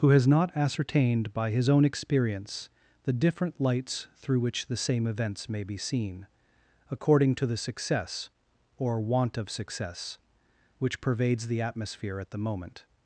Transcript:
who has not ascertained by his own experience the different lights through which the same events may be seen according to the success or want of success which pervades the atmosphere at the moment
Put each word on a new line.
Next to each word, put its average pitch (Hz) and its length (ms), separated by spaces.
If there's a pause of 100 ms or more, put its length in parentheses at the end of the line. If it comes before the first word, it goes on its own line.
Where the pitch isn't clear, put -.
who 147 80
has 135 180
not 156 300
ascertained 131 720
by 113 200
his 120 180
own 143 160
experience 117 840 (340)
the 135 100
different 165 480
lights 127 460 (100)
through 131 220
which 120 260
the 123 100
same 117 300
events 107 420
may 107 160
be 98 140
seen 98 480 (640)
according 139 460
to - 100
the 117 100
success - 760 (480)
or 120 200
want 117 380
of 107 100
success - 680 (600)
which 127 220
pervades 123 440
the 117 160
atmosphere 107 580
at 98 120
the 104 80
moment 104 460 (200)